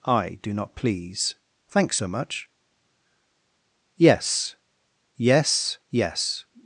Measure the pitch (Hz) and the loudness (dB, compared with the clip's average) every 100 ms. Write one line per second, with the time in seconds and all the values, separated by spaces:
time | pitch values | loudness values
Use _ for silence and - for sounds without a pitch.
0 | - 120 90 92 107 101 101 - 123 92 | 2 0 0 -8 -6 -6 -6 -4 -4 -2
1 | 87 98 - - _ _ _ 202 170 - | -8 -6 -6 -8 _ _ _ 0 0 -2
2 | 95 104 - - - _ _ _ _ _ | -4 -6 -6 -10 -12 _ _ _ _ _
3 | _ _ _ _ _ _ _ _ _ _ | _ _ _ _ _ _ _ _ _ _
4 | 165 104 - - - - _ _ _ _ | 6 6 0 -4 -6 -12 _ _ _ _
5 | _ - 117 143 147 - - - _ 120 | _ -2 4 4 2 -2 -4 -10 _ -2
6 | 92 - - - - - | -2 -4 -6 -8 -14 -20